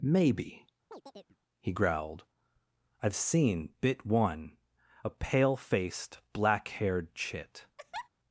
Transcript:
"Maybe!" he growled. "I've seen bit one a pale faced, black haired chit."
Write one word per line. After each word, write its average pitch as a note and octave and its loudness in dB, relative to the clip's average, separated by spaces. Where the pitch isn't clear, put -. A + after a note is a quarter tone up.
"Maybe!" D3 2
he - -4
growled. D#2+ 0
"I've G#2 0
seen G#2 0
bit C3 -2
one F#2 0
a - -2
pale C3+ 0
faced, - -4
black G#2+ 2
haired F2+ -2
chit." - -10